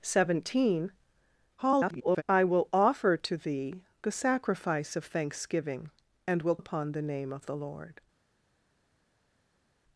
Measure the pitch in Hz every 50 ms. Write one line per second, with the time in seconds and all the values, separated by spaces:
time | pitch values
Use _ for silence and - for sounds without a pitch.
0 | - - - 196 185 170 175 156 - - - 254 262 226 180 160 160 196 - _
1 | _ _ _ _ _ _ _ _ _ _ _ - - 262 277 277 254 190 - -
2 | - 165 180 170 - - 190 190 185 180 180 180 - - - 190 202 214 277 -
3 | - 196 175 160 - - 180 156 - 160 143 135 135 135 180 185 _ _ _ _
4 | - 214 - - - 262 254 247 - - 190 - - 185 160 147 151 - - 170
5 | - - - 170 151 147 - - - - - 165 143 147 135 123 - - _ _
6 | _ _ _ _ _ - 180 170 156 170 165 - - - - 156 147 147 147 156
7 | 151 147 143 139 139 135 135 139 - - 139 147 147 143 147 151 156 165 - -
8 | _ _ _ _ _ _ _ _ _ _ _ _ _ _ _ _ _ _ _ _
9 | _ _ _ _ _ _ _ _ _ _ _ _ _ _ _ _ _ _ _